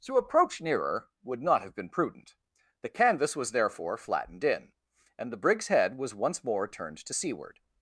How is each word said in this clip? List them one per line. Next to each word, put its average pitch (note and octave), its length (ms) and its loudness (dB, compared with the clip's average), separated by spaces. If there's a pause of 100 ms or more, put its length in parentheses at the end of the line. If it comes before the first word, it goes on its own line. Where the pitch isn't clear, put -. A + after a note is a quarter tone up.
To C4 160 0
approach D#4 440 2
nearer G#2+ 480 0 (140)
would B2 180 -6
not D3 200 4
have F#2+ 140 -14
been F2+ 140 -8
prudent. - 480 -4 (460)
The B2 80 -6
canvas F3 460 2
was A#2+ 160 -4
therefore G#2 460 0
flattened F2 460 -4
in, G#2+ 280 0 (460)
and A#2+ 140 -8
the A2+ 60 -8
brig's G#3+ 300 0
head B2 300 4
was B2 180 -6
once C3 280 -2
more G#2 240 0
turned D#2 320 -10
to - 140 -10
seaward. G2 480 -6 (220)